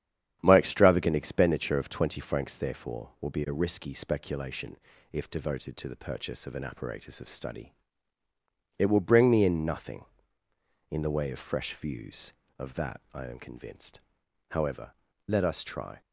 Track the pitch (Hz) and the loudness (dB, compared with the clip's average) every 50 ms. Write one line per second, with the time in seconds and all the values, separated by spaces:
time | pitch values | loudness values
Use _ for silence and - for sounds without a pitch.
0 | _ _ _ _ _ _ _ _ - 92 95 90 - - - - 101 92 87 90 | _ _ _ _ _ _ _ _ 8 10 10 10 8 4 4 8 8 8 8 8
1 | - 87 78 76 - - - - 92 85 80 73 - - 73 69 67 - - - | 2 2 0 0 -2 -2 4 4 6 6 4 0 0 0 0 -2 -2 -4 -2 -2
2 | 85 73 - 71 - - 78 71 67 - - - 73 65 64 - - - 58 58 | -2 -2 -2 -8 -6 -4 -2 -2 -2 -4 -6 -6 -6 -6 -6 -8 -8 -8 -8 -8
3 | 55 - _ _ - 76 - 76 73 71 71 73 87 85 - - - 73 67 - | -10 -12 _ _ -8 -6 -4 -4 -4 -4 -2 -2 -2 -2 -4 -8 -8 -8 -6 -6
4 | - - 76 71 - - 73 69 67 65 65 - - 53 50 _ _ - - _ | -4 -4 -4 -4 -4 -8 -8 -6 -6 -8 -10 -10 -12 -12 -14 _ _ -20 -20 _
5 | _ _ - 76 71 - - 80 67 78 69 65 - 69 64 - - 67 62 _ | _ _ -6 -6 -6 -4 -8 -6 -4 -4 -6 -4 -8 -10 -10 -10 -10 -10 -12 _
6 | - - 64 - - - 60 - - 69 62 67 67 64 - - 65 62 55 50 | -8 -8 -8 -8 -8 -10 -10 -10 -10 -10 -10 -8 -8 -10 -10 -10 -10 -10 -10 -10
7 | - - - - - - - - - 62 57 53 57 - _ _ _ _ _ _ | -12 -16 -16 -14 -12 -12 -12 -10 -8 -10 -10 -10 -16 -18 _ _ _ _ _ _
8 | _ _ _ _ _ _ _ _ _ _ _ _ _ _ _ - 135 107 104 101 | _ _ _ _ _ _ _ _ _ _ _ _ _ _ _ 0 2 4 4 2
9 | 90 - 117 117 123 127 120 110 101 92 87 80 78 80 78 - - - 55 - | 6 8 8 8 8 8 6 6 6 4 2 2 0 -2 -4 -4 -8 -12 -12 -12
10 | - _ _ _ _ _ _ _ _ _ _ _ _ _ _ _ _ _ 80 78 | -16 _ _ _ _ _ _ _ _ _ _ _ _ _ _ _ _ _ -6 -4
11 | 76 78 76 76 73 69 64 - - - - 69 - - - - - 76 65 57 | -2 -2 -2 -2 -2 -4 -6 -10 -6 -4 -4 -4 -4 -6 -10 -8 -8 -8 -8 -8
12 | 53 50 - - - - _ _ _ _ _ - 67 65 65 - 78 65 - - | -12 -12 -10 -10 -10 -10 _ _ _ _ _ -12 -12 -8 -6 -6 -6 -6 -8 -12
13 | _ _ - 67 65 62 60 62 - - 58 60 - 55 - - - - - - | _ _ -12 -12 -10 -10 -12 -14 -14 -16 -16 -14 -14 -16 -16 -14 -18 -18 -18 -20
14 | _ _ _ _ _ _ _ _ _ _ - 85 78 71 64 58 57 - _ _ | _ _ _ _ _ _ _ _ _ _ -2 -2 -2 -2 -4 -8 -14 -18 _ _
15 | _ _ _ _ _ - 104 101 90 85 80 - - - - - 50 50 52 - | _ _ _ _ _ -2 0 2 2 2 -2 -2 -8 -8 -8 -10 -10 -10 -14 -18
16 | _ _ | _ _